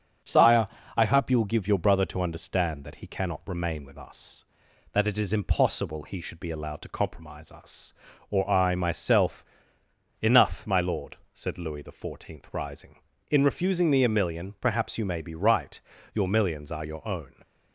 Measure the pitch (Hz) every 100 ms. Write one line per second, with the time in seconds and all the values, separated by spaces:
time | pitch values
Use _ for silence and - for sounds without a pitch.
0 | _ _ - - 117 117 107 - - -
1 | 107 139 - 123 104 113 92 98 104 95
2 | 95 95 87 80 - 92 87 71 73 -
3 | - - 90 80 - 87 85 78 69 73
4 | 67 - - - _ _ _ _ _ 104
5 | 104 101 101 104 95 - 127 - 87 78
6 | 76 92 - 82 82 78 76 76 - -
7 | 101 - 78 76 78 - - - - _
8 | - - _ 101 95 95 90 90 87 85
9 | - 110 90 - _ _ _ _ _ _
10 | _ _ 110 127 104 - 107 95 90 80
11 | 71 - _ - 92 85 82 73 71 -
12 | 87 73 - 78 - 90 73 73 - -
13 | _ _ _ 143 143 - 185 175 170 139
14 | 123 107 87 82 92 - 120 110 - -
15 | 101 85 78 80 104 104 69 - _ -
16 | - 110 92 110 98 76 73 78 78 78
17 | 110 90 67 _ - _ _